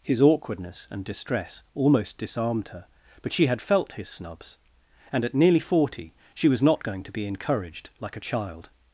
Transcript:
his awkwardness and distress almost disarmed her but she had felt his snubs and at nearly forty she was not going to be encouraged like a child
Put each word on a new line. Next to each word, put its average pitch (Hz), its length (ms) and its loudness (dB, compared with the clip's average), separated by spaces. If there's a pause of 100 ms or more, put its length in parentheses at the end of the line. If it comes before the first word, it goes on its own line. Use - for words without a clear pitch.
his 123 180 0
awkwardness 117 680 2
and 95 160 -8
distress - 580 -6 (120)
almost 135 420 2
disarmed 113 520 -6
her 87 180 -16 (340)
but 117 100 -6
she 170 140 4
had 123 160 0
felt - 320 0
his - 160 -12
snubs - 480 -14 (540)
and 127 120 0
at 120 120 -4
nearly 165 240 6
forty 143 540 0 (200)
she - 140 2
was 127 140 4
not - 240 4
going 95 200 -6
to - 80 -14
be 104 160 -6
encouraged 98 640 -6 (100)
like - 160 -10
a - 60 -12
child 92 480 -6 (240)